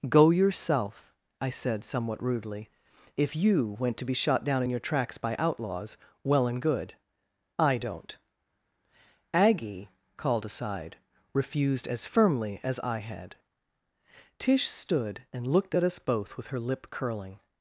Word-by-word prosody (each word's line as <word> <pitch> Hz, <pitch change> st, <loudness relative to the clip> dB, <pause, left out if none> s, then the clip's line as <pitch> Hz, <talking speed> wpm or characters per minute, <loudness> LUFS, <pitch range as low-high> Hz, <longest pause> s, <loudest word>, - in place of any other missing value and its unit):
"Go 155 Hz, +4 st, +10 dB
yourself!" 170 Hz, -, +1 dB, 0.3 s
I 135 Hz, -, -2 dB
said 115 Hz, -4 st, -3 dB
somewhat 115 Hz, -4 st, -3 dB
rudely. 110 Hz, -4 st, -4 dB, 0.5 s
"If 145 Hz, +1 st, +1 dB
you 160 Hz, -, +3 dB
went 125 Hz, -3 st, -1 dB
to 130 Hz, -, -5 dB
be 130 Hz, -, -1 dB
shot 130 Hz, -, +3 dB
down 135 Hz, -3 st, +1 dB
in 125 Hz, -, 0 dB
your 125 Hz, -1 st, -1 dB
tracks 135 Hz, -5 st, -1 dB
by 115 Hz, -1 st, -3 dB
outlaws, 110 Hz, -, -3 dB, 0.3 s
well 140 Hz, -3 st, +4 dB
and 120 Hz, +1 st, -3 dB
good. 150 Hz, -5 st, -1 dB, 0.6 s
I -, -, +4 dB
don't." -, -, -8 dB, 1.2 s
Aggie, 115 Hz, -, +3 dB, 0.3 s
called 120 Hz, -6 st, 0 dB
aside, 100 Hz, -5 st, -6 dB, 0.4 s
refused 140 Hz, -1 st, 0 dB
as 120 Hz, -1 st, -2 dB
firmly 125 Hz, -, +3 dB
as 130 Hz, -1 st, -2 dB
I 120 Hz, -2 st, -2 dB
had. 110 Hz, +1 st, -11 dB, 1.0 s
Tish 265 Hz, +1 st, +4 dB
stood 130 Hz, -, -1 dB
and 125 Hz, -1 st, -6 dB
looked 185 Hz, +7 st, +2 dB
at 175 Hz, -, +3 dB
us 180 Hz, 0 st, +1 dB
both 110 Hz, -6 st, -2 dB
with -, -, -10 dB
her 130 Hz, -3 st, -4 dB
lip 130 Hz, +3 st, -4 dB
curling. 105 Hz, -6 st, -6 dB
125 Hz, 145 wpm, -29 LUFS, 110-150 Hz, 1.2 s, Go